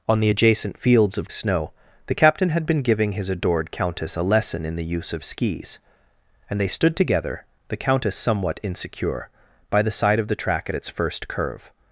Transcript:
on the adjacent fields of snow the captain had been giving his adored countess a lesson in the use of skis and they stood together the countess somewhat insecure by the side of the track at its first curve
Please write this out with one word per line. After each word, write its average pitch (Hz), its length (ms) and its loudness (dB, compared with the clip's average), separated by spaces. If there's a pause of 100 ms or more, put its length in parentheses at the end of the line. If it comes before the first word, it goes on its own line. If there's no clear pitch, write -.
on 110 120 4
the 110 100 4
adjacent 107 500 2
fields 110 400 4
of 87 120 -6
snow 87 420 -2 (340)
the - 100 -2
captain 165 340 4
had 160 160 -2
been 156 160 0
giving 107 320 2
his 95 160 -4
adored 87 420 0
countess 87 440 -4
a 85 60 -2
lesson 92 440 0
in 82 100 -4
the 82 100 -4
use 85 280 -4
of 80 120 -8
skis - 540 -4 (680)
and 104 100 -2
they 98 80 0
stood - 280 2
together 85 500 0 (220)
the 107 100 -6
countess 131 380 0
somewhat 98 480 0
insecure 85 680 -4 (400)
by 104 120 2
the 107 100 0
side 107 280 2
of 107 80 -4
the 110 80 -2
track - 340 -4
at 80 60 -4
its - 140 -4
first - 380 -4
curve 64 440 -6 (200)